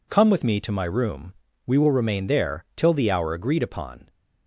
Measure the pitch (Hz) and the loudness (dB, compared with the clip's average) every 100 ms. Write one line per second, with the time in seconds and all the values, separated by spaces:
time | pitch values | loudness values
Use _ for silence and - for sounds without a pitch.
0 | _ - 220 190 123 104 - 98 87 104 | _ 4 4 4 0 -2 -2 -4 -2 -2
1 | 117 71 82 - _ _ - 135 151 135 | -4 -6 -14 -18 _ _ -2 2 4 2
2 | 113 101 98 139 78 76 _ - 165 156 | 0 -2 0 0 0 -4 _ 0 0 2
3 | 110 92 80 85 113 160 117 - 65 62 | 0 0 -2 -4 -2 -2 -2 -6 -10 -14
4 | - _ _ _ | -20 _ _ _